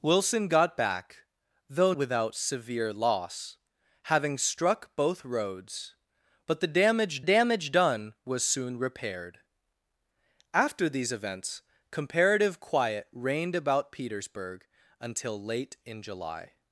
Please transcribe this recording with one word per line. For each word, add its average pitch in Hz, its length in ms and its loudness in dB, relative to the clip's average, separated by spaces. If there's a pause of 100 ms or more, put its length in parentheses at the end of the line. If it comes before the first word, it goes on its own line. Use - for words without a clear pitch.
Wilson 196 440 2
got 165 280 4
back, 95 500 -2 (440)
though 180 260 4
without 120 400 0
severe 117 580 -4
loss, 104 640 -2 (460)
having 147 340 0
struck - 560 0
both 156 300 0
roads, 104 720 -6 (500)
but 160 140 -2
the 175 80 -2
damage 185 540 2
damage 196 520 4
done 127 420 2 (120)
was 127 200 -2
soon 123 320 -2
repaired. 101 600 -6 (1120)
After 196 360 2
these 127 240 -2
events 98 500 -8 (280)
comparative 185 680 2
quiet 113 500 0
reigned 147 440 -4
about 143 360 0
Petersburg 98 760 -8 (340)
until 113 420 -8
late 117 420 -6
in 110 180 -12
July. 85 500 -10 (180)